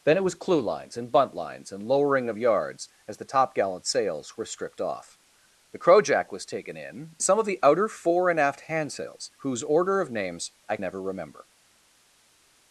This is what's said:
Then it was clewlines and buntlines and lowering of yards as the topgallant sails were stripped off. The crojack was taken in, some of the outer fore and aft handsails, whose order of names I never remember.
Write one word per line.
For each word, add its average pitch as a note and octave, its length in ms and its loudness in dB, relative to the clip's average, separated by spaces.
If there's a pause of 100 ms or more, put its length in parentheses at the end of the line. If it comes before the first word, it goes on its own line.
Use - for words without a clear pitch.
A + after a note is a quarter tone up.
Then D#3 140 6
it G3 60 0
was F3+ 120 0
clewlines G2 600 -2
and A#2+ 140 -8
buntlines E2+ 600 0
and G2 120 -12
lowering C3+ 460 2
of G#2 80 -6
yards F#2 520 0 (180)
as G#2 100 -12
the G#2 100 -12
topgallant G#2 580 0
sails F2+ 540 -4
were A2+ 80 -6
stripped - 340 -12
off. D2+ 380 -6 (540)
The G#2 60 -14
crojack D3 540 4
was F#2+ 140 -12
taken F2+ 300 -10
in, D#2+ 460 -14
some G3 160 4
of A3 60 0
the G3 180 -4
outer E3 260 6
fore F3 420 0
and D#3+ 80 0
aft C#3 300 0
handsails, - 600 -8 (100)
whose C3 220 -4
order F3+ 380 2
of D3 100 -4
names F#2 420 -6 (160)
I G#2+ 120 -2
never F#2+ 220 -6
remember. F#2+ 460 -10 (1200)